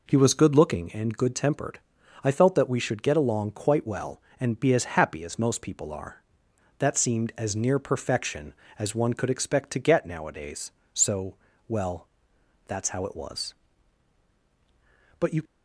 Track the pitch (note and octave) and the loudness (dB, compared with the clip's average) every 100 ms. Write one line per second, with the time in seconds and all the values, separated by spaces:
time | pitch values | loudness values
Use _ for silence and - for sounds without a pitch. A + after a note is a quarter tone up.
0 | - C#3+ C3+ - D#3 C#3+ E3+ F2+ E2+ G#2+ | 2 6 6 6 6 6 4 2 -6 -4
1 | A2+ A2 B2+ B2 D3 - - - _ _ | -4 -2 -4 0 -2 -2 -8 -12 _ _
2 | _ - C3+ C3+ F3+ F3+ B2+ B2 - G#2+ | _ -2 -2 4 4 6 2 0 -2 -2
3 | - D#3 B2+ G#2+ G#2 - - D3+ A2 F#2 | 0 2 2 0 -2 -2 0 0 0 -6
4 | D2 C#2+ _ - B2 A2 C3+ B2 - - | -8 -12 _ -4 -4 0 2 2 2 0
5 | - D#2+ E2+ - A2+ - - F#2 D#2 D2+ | 0 -2 -10 -4 -2 -2 -10 -10 -10 -10
6 | - - _ _ _ _ _ _ C#3 - | -12 -16 _ _ _ _ _ _ 0 0
7 | B2+ A2+ A2+ - A2+ G#2+ A#2+ C3+ - C3+ | 0 0 -2 -4 -4 -2 0 0 0 -4
8 | - B2+ - D#2+ D2 - - - G#2 A2 | 0 0 -2 -10 -14 -18 -20 -8 -4 0
9 | A#2 A#2+ B2 C3 - C#3 - C3+ C3+ D#3+ | 0 0 -2 -2 0 -2 -2 -2 4 4
10 | E2+ E2+ D#2 D2+ C#2+ D#2 - _ _ - | 2 -10 -10 -10 -12 -12 -14 _ _ 0
11 | - G2 F#2+ - _ _ - A2 F#2 F2 | 2 2 -4 -10 _ _ -6 -4 -4 -6
12 | _ _ _ _ _ _ - F#2+ - F#2+ | _ _ _ _ _ _ -10 -8 -6 -6
13 | F#2+ - C#2+ - - _ _ _ _ _ | -6 -8 -12 -10 -12 _ _ _ _ _
14 | _ _ _ _ _ _ _ _ _ _ | _ _ _ _ _ _ _ _ _ _
15 | _ _ E3+ D#3 - _ | _ _ -2 -2 -6 _